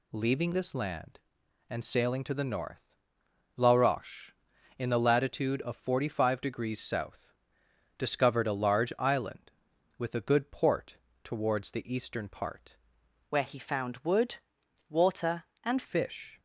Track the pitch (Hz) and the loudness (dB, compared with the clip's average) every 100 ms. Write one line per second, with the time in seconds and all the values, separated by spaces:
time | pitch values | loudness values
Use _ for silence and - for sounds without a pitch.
0 | _ 110 113 135 170 180 180 135 101 82 | _ -2 0 0 0 -2 -4 -6 -6 -6
1 | - - _ _ _ _ _ 117 - 123 | -12 -20 _ _ _ _ _ -8 -2 0
2 | 120 131 135 135 139 98 76 - _ _ | 0 -2 -4 -4 -2 -4 -6 -12 _ _
3 | _ _ _ _ _ - 123 123 120 82 | _ _ _ _ _ 4 6 8 6 2
4 | - - - _ _ _ _ - 127 120 | -8 -18 -20 _ _ _ _ -6 0 2
5 | 117 120 131 - 135 135 123 - - 127 | 4 4 2 -2 -2 -2 -6 -8 -2 0
6 | 147 - 127 131 139 127 113 110 - 98 | 0 2 2 2 -4 -4 -4 -2 -2 -2
7 | 76 - _ _ _ _ _ _ _ - | -4 -12 _ _ _ _ _ _ _ -6
8 | 135 - 123 117 107 101 104 104 117 - | -4 4 4 4 0 0 2 2 0 -2
9 | 127 139 107 - _ _ _ _ _ _ | 0 0 -4 -12 _ _ _ _ _ _
10 | 117 117 - 147 139 - 156 107 - - | -4 -4 2 2 2 0 2 2 -4 -20
11 | _ _ - 113 107 107 101 117 113 123 | _ _ -10 -4 0 0 -2 -10 -6 -6
12 | - 120 101 - 87 - - _ _ _ | -4 -8 -8 -8 -8 -8 -20 _ _ _
13 | _ _ _ 147 135 139 - 139 127 123 | _ _ _ -2 -2 -10 -4 -4 -4 -4
14 | 160 202 240 - _ _ _ _ _ 151 | 0 2 2 -4 _ _ _ _ _ 2
15 | 185 - 165 170 _ _ 233 254 - 170 | 2 2 -4 -4 _ _ -4 -4 -2 -2
16 | - - - - | -2 -8 -16 -18